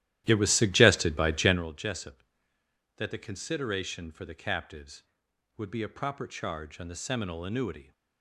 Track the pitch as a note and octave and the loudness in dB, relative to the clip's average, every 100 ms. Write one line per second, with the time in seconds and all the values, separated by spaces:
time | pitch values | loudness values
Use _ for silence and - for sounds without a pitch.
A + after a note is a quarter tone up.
0 | _ _ - A2 G#2 - G#2+ - A2 - | _ _ 2 4 4 4 2 10 10 10
1 | F2 D2+ D#2+ D#2+ G2 F2 E2 D2 G#2+ F2+ | 0 2 0 4 4 4 -2 -8 -8 -8
2 | - - _ _ _ _ _ _ _ _ | -12 -20 _ _ _ _ _ _ _ _
3 | G#2+ G#2+ - F#2 - D#3+ B2+ G2 F2+ - | -8 -8 -10 -12 -6 -6 -2 -4 -4 -10
4 | E2 - E2 E2 - F2+ - D2+ C#2+ - | -12 -12 -14 -10 -4 -4 -6 -16 -16 -20
5 | _ _ _ _ _ - G2+ A#2 G#2 - | _ _ _ _ _ -12 -8 -6 -8 -6
6 | C#3 C#3 C3 - G2+ D#2+ D#2 - F2 F2 | -8 -6 -12 -8 -6 -6 -10 -12 -12 -10
7 | - B2+ F#2+ E2 F2+ A#2+ A2+ D2 - _ | -6 -4 -4 -8 -6 -4 -6 -8 -18 _
8 | _ _ | _ _